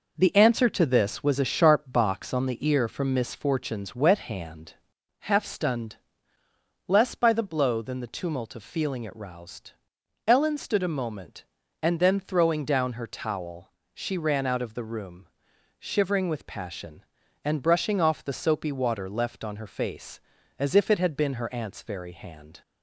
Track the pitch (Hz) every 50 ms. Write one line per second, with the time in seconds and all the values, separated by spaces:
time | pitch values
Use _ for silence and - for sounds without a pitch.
0 | _ _ _ - 180 180 - 196 214 233 233 - 254 233 - - 170 127 127 117
1 | 101 104 - - - 143 135 135 135 - - - 170 156 151 - _ 131 123 123
2 | 110 98 95 - - - - 127 131 131 127 - - 151 147 139 120 110 - -
3 | 139 135 131 131 120 - - - - 143 139 127 - - 113 101 101 - - 120
4 | 139 165 202 - - - 110 92 85 80 78 78 80 - - _ _ _ _ _
5 | _ _ _ _ - - 214 208 - - - - 160 139 123 120 113 110 - _
6 | _ _ _ _ _ _ _ _ _ _ _ _ _ _ _ _ _ - 185 202
7 | 240 - - _ - 233 220 214 214 185 - 156 143 127 117 113 110 127 127 127
8 | 123 113 - - - 170 156 131 113 - - 120 - - - 160 156 147 135 123
9 | 117 101 - 110 104 92 87 87 87 85 - - _ - _ _ _ _ _ _
10 | _ _ _ _ _ - 240 269 302 311 302 277 - - 226 196 180 175 156 139
11 | 127 117 107 101 90 - _ - _ _ _ _ _ _ _ _ - 170 175 156
12 | 175 185 196 202 - - 185 180 165 165 160 151 143 120 143 131 127 127 117 120
13 | 120 - - - - 113 101 95 90 87 87 87 87 _ _ _ _ _ _ -
14 | - - 196 175 156 156 147 139 135 131 127 123 123 113 110 123 113 110 117 110
15 | 101 90 87 90 95 _ _ _ _ _ _ _ _ _ _ _ - - - 202
16 | 196 175 202 190 185 175 156 - - - - 107 92 87 - - - 80 76 78
17 | _ _ _ _ _ _ _ _ _ 147 156 147 127 165 170 170 - - 208 190
18 | 170 156 156 - - - 127 - - 165 156 151 - 151 143 131 127 120 113 107
19 | 95 95 101 113 120 117 - - - 107 104 104 110 - - - 123 101 80 76
20 | - - - - _ _ _ _ _ _ _ _ 147 139 143 202 - - 214 170
21 | 180 170 143 - 151 139 131 113 120 117 - 120 113 101 - - - - 104 92
22 | 90 90 87 - - 90 80 76 76 78 80 - _ _ _ _